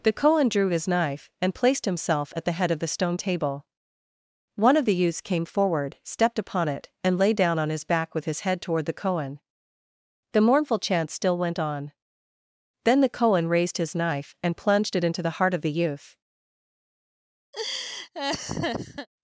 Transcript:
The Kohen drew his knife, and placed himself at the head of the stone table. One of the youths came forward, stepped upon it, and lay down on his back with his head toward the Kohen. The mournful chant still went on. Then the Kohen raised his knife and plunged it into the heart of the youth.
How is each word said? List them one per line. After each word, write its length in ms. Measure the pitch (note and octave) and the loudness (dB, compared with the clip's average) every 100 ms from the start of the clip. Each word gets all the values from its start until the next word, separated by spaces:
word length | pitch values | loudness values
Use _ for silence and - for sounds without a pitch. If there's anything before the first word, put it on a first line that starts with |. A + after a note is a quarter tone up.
The 100 | A3+ | 0
Kohen 360 | - D4 D#4+ C4 | 2 4 4 2
drew 200 | G3+ G3 | 2 2
his 180 | E3 F#3 | 0 0
knife, 420 | F3+ D#3 C#3+ - _ | 0 0 -4 -12 _
and 120 | F#3 | -2
placed 320 | - B3 C#4 | 2 2 2
himself 480 | - F3 - D3+ D3 | -2 -4 0 0 0
at 120 | - | -4
the 80 | F3 | -4
head 180 | E3+ F3 | 0 0
of 80 | D#3 | 0
the 80 | D#3+ | -4
stone 300 | - F3 F3 | -2 -2 -2
table. 480 | G3+ F3 D3 C#3 _ _ _ _ _ _ _ _ _ | -2 -2 -2 -4 _ _ _ _ _ _ _ _ _
One 220 | - A3 D4+ | 2 4 4
of 80 | |
the 100 | A#3 | 4
youths 260 | F3+ F3 E3 | 2 2 0
came 240 | - F3 | -4 -2
forward, 520 | E3 - G3 D#3+ C#3+ - | -2 0 0 0 -4 -8
stepped 340 | - - A3+ - | -18 0 0 0
upon 300 | - F#3+ D#3+ | -4 -2 -2
it, 200 | C#3 - _ | -4 -12 _
and 160 | F#3 F#3 | 0 2
lay 140 | G3+ | 2
down 260 | G#3 F3 E3 | 4 2 2
on 100 | D3+ | -2
his 140 | D#3 | -4
back 320 | - E3+ D#3+ | -2 -2 0
with 80 | D#3+ | -4
his 180 | D#3 D3+ | -4 -4
head 200 | F#3+ F3+ | -4 -4
toward 240 | - E3 | -2 -2
the 80 | D#3 | -2
Kohen. 480 | - G3 F3 C#3 C#3+ _ _ _ _ _ _ _ _ _ | -4 -2 -2 -4 -10 _ _ _ _ _ _ _ _ _
The 80 | A3 | 2
mournful 380 | A3 C#4 D4+ G#3+ | 4 4 2 -2
chant 320 | - F3 D#3+ | 0 -2 -2
still 260 | - F#3+ F3 | -2 -2 0
went 220 | F3 E3+ | -2 -2
on. 320 | D#3 C#3+ D3 _ _ _ _ _ _ _ _ _ | -4 -4 -10 _ _ _ _ _ _ _ _ _
Then 160 | - C4+ | 2 4
the 80 | C4 | 2
Kohen 400 | - A#3 F#3 E3 | 2 2 4 2
raised 280 | E3+ F3 - | 2 0 -2
his 180 | E3 | -4
knife 420 | E3+ E3+ C#3+ - _ | -2 -2 -4 -8 _
and 160 | F3 E3 | -4 -2
plunged 380 | G#3 G3+ G#3+ | 2 2 2
it 80 | F3 | 0
into 180 | E3+ E3+ | 0 -2
the 160 | E3 - | -4 0
heart 160 | F#3 | 0
of 100 | F3+ | 0
the 80 | D#3 | -2
youth. 440 | D3+ E3+ C#3+ - _ _ _ _ _ _ _ _ _ _ _ _ _ _ G4+ A4+ - - - - E4+ C#4 - - - D#4 A3+ - - B3+ _ _ | -2 -2 -4 -14 _ _ _ _ _ _ _ _ _ _ _ _ _ _ -10 -8 -8 -10 -14 -14 -8 -6 -6 -6 -4 -4 -4 -8 -14 -16 _ _